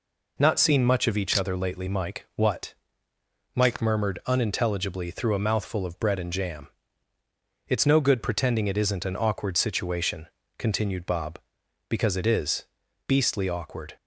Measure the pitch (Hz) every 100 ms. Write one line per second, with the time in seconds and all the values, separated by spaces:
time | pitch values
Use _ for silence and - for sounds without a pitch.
0 | _ _ _ - 147 - - 143 123 127
1 | - 104 95 107 92 92 92 90 92 98
2 | 87 - - - 107 90 - _ _ _
3 | _ _ _ _ _ - 127 - 113 107
4 | 104 92 - 127 110 - 117 101 95 90
5 | 87 - 117 101 104 110 - 107 92 85
6 | 107 95 87 90 92 76 71 _ _ _
7 | _ _ _ _ _ _ _ 123 143 156
8 | 139 123 - 113 127 113 104 98 101 98
9 | 95 92 110 104 101 87 110 - 90 87
10 | - 82 78 _ _ - 113 - 104 92
11 | 87 87 78 80 _ _ _ _ _ 107
12 | 110 92 101 104 73 - - _ _ _
13 | - 135 - - 95 87 80 90 78 -